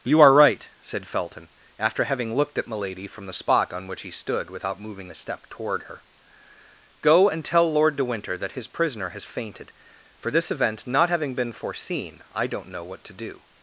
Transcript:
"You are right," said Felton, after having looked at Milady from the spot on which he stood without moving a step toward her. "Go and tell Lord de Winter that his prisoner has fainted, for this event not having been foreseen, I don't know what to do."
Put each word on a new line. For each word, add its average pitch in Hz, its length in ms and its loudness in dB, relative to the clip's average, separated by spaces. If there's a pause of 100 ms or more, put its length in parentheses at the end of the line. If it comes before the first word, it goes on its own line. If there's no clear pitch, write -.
"You 147 160 4
are 143 140 12
right," 139 340 6 (140)
said 98 240 -6
Felton, 87 440 -6 (280)
after 110 280 0
having 120 300 -2
looked 143 220 0
at 120 100 -4
Milady 101 380 -4
from 98 220 -12
the 92 100 -8
spot 117 340 2
on 92 140 -8
which 92 160 -8
he 98 80 -10
stood 92 400 -4
without 92 320 -6
moving 98 300 -10
a 82 40 -14
step - 320 -10
toward 101 360 -6
her. - 200 -16 (960)
"Go 175 280 6
and 160 160 -4
tell 170 260 2
Lord 151 260 4
de 135 80 2
Winter 104 300 -4
that 92 180 -6
his 120 140 -8
prisoner 117 420 -4
has 98 160 -12
fainted, - 460 -10 (460)
for 120 140 -6
this 165 180 0
event 123 380 -2
not 143 240 2
having 156 260 -2
been 120 160 -2
foreseen, 98 800 -8
I 113 160 -2
don't 113 220 -6
know 90 160 -8
what 92 180 -12
to - 100 -16
do." 98 300 -12 (200)